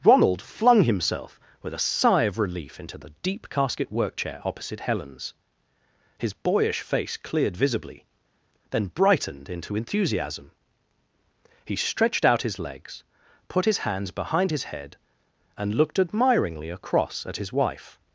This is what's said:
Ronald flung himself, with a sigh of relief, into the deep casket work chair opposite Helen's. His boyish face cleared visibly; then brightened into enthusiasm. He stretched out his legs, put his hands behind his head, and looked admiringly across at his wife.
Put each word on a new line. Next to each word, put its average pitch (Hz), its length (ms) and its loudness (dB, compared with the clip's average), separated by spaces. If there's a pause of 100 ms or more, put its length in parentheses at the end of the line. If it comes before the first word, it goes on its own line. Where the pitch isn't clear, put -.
Ronald 151 380 8
flung 233 420 4
himself, 98 560 -2 (220)
with 78 140 -6
a - 100 -4
sigh 185 400 4
of 101 140 0
relief, 87 420 -4
into 85 160 -10
the 73 160 -14 (100)
deep - 280 -6
casket 139 420 -2
work 107 240 -2
chair 73 280 -6
opposite - 360 -6
Helen's. 90 540 -6 (840)
His 107 140 -2
boyish 175 480 0
face - 380 -4
cleared 131 360 -2
visibly; 101 520 -2 (640)
then 110 160 0
brightened 95 640 0
into 90 260 -4
enthusiasm. 90 760 -2 (1080)
He 98 140 -4
stretched - 480 0
out 123 160 4
his 113 180 -4
legs, 69 460 -10 (440)
put 185 180 0
his 214 140 2
hands 98 340 -2
behind 170 400 0
his 151 140 -2
head, 71 340 -10 (580)
and 104 160 -2
looked 147 260 2
admiringly 165 680 2
across - 560 -2
at - 120 -8
his 98 140 -6
wife. 120 480 -4 (160)